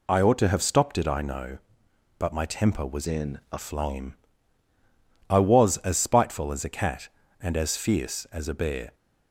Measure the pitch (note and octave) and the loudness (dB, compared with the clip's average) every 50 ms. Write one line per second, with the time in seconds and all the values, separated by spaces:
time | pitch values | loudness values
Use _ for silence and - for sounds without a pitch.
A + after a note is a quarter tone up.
0 | _ - F#2 F#2+ G2 G#2+ B2+ - A2+ F#2 G2 F#2 - - - C#3 C#3+ - - F#2+ | _ 2 2 4 6 4 4 4 2 2 2 2 0 2 2 2 2 2 0 -2
1 | D#2+ D2+ C#2+ C#2+ D2+ C#2 C2+ C2+ C2 B1+ C2 - _ _ _ _ _ _ _ _ | 0 0 -2 -2 -4 -4 -6 -8 -8 -10 -12 -16 _ _ _ _ _ _ _ _
2 | _ _ _ _ F2 E2 D#2 D#2+ D#2 - - - G#2+ G#2+ - - D2 C2+ C2+ D2 | _ _ _ _ -6 -4 -2 -4 -4 -4 -2 0 0 0 2 0 -6 -6 -6 -6
3 | D2 E2 D#2+ D#2 D2+ D2 C#2 - _ _ - D2 - - D2+ D2 D2+ D2 C#2 C2+ | -4 -4 -4 -4 -4 -6 -8 -12 _ _ -12 -12 -10 -8 -6 -4 -4 -4 -4 -6
4 | C2 C2 - _ _ _ _ _ _ _ _ _ _ _ _ _ _ _ _ _ | -10 -12 -14 _ _ _ _ _ _ _ _ _ _ _ _ _ _ _ _ _
5 | _ _ _ _ _ _ F#2+ G2 G2 F#2+ A#2 B2+ A#2 G2 E2 - - F#2 F2+ - | _ _ _ _ _ _ 4 4 6 8 8 8 8 6 2 -2 -2 -2 -2 -2
6 | - - - A#2+ - - - - D#2 D2 D2 C#2+ - D#2+ - - G#2+ E2 B1+ - | 0 4 4 4 4 2 -4 -6 -6 -4 -4 -6 -6 -8 -6 -2 -4 -4 -4 -6
7 | - - _ _ _ _ _ _ - F2 D#2+ D#2+ D#2 D#2 - - - A2+ G#2+ D#2+ | -14 -20 _ _ _ _ _ _ -6 -4 -2 -2 -2 -2 -4 -4 0 0 0 0
8 | B1+ B1 - - - - - E2 D2+ D#2 D2+ - F2 D#2 C#2 B1+ A#1+ A#1 _ _ | 0 -4 -8 -10 -12 -10 -10 -8 -6 -6 -4 -4 -4 -4 -4 -6 -8 -12 _ _
9 | _ _ _ _ _ _ | _ _ _ _ _ _